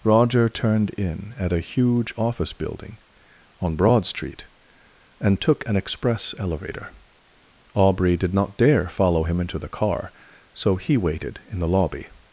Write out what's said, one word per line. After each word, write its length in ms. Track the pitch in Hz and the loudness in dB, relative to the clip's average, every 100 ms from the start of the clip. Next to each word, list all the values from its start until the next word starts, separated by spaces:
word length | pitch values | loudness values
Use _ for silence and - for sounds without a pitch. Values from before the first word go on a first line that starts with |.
Roger 460 | 110 110 120 123 117 | 6 4 6 4 2
turned 400 | - 113 107 104 | 0 0 2 0
in 420 | - 95 85 104 - | -2 -4 -4 -10 -4
at 160 | 90 | 0
a 60 | 85 | 0
huge 540 | - - 123 120 113 - | -2 0 2 2 -2 -2
office 360 | 113 120 - | -2 -2 -6
building 440 | - - - - 113 _ _ _ _ _ _ | -4 -8 -8 -14 -18 _ _ _ _ _ _
on 160 | 87 | -4
Broad 300 | 80 101 120 | 2 4 4
Street 420 | 92 - 69 - - _ _ _ _ _ _ _ | 0 -8 -10 -12 -20 _ _ _ _ _ _ _
and 200 | 104 98 | 0 2
took 280 | - 147 - | 2 0 0
an 80 | |
express 580 | 101 - - 123 110 - - | -2 -2 -4 -2 -2 -6 -6
elevator. 520 | 95 78 - - - - _ _ _ _ _ _ _ | -6 -4 -6 -10 -14 -18 _ _ _ _ _ _ _
Aubrey 420 | 104 95 95 90 87 | 4 4 4 2 2
did 160 | 90 | 2
not 240 | 98 98 - | 0 -2 2
dare 320 | 120 127 87 | 4 4 0
follow 340 | - 92 82 | 0 2 2
him 200 | 80 85 | 0 -2
into 180 | 87 - | -2 -6
the 100 | - | -10
car, 440 | - 104 82 - - - - _ | -4 -2 -2 -8 -16 -20 -20 _
so 240 | - 107 92 | -4 -2 0
he 200 | - 139 | 0 0
waited 440 | 87 80 64 - - | 0 -2 -8 -12 -10
in 100 | 92 | -4
the 100 | 82 | 0
lobby. 380 | 95 85 71 - - _ | 2 0 -4 -14 -20 _